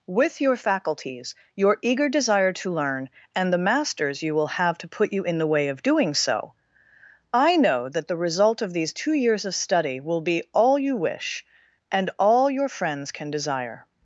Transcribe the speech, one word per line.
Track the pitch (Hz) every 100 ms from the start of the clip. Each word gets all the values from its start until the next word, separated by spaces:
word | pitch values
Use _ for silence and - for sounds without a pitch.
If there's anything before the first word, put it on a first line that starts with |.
| -
With | 185 320 -
your | 269
faculties, | 247 214 190 - 151 135 127 123 - _
your | - 196 220
eager | 233 254 294
desire | 294 240 202 190
to | 185 190
learn, | 165 143 135 135 - _
and | 185 185
the | 175
masters | 185 262 294 - 147 139
you | 156
will | 156 151
have | - 175 165
to | 175
put | - 208
you | 196
in | 180 165
the |
way | 156 151 143
of | 135
doing | 262 320 185
so, | 147 - 110 - _ _ _ _ _ - _ _
I | 240 302
know | 359 208 127 127
that | 160 156
the | 170
result | 170 165 214 226
of | 202
these | 170 160
two | - 302
years | 302 240 208
of | 196
study | 185 - 175 156 131
will | 143 170
be | 160 165 -
all | - 240 277
you | 277
wish, | 247 156 - - - _ _ _ _ _
and | 190 185 -
all | 202 240 277
your | 269 277
friends | - 170 143 143
can | - 151
desire." | 147 147 135 123 117 - _